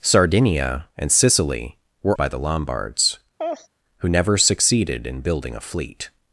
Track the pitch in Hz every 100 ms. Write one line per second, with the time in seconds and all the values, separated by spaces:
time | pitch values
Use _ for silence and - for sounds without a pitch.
0 | - 98 90 101 127 76 65 65 - -
1 | 71 - 127 - 76 60 60 _ _ _
2 | 95 98 69 62 73 80 71 60 53 -
3 | - - _ _ 330 302 _ _ _ _
4 | 87 85 90 101 - 98 - 120 87 60
5 | 62 65 73 78 64 58 - 87 67 -
6 | - _ _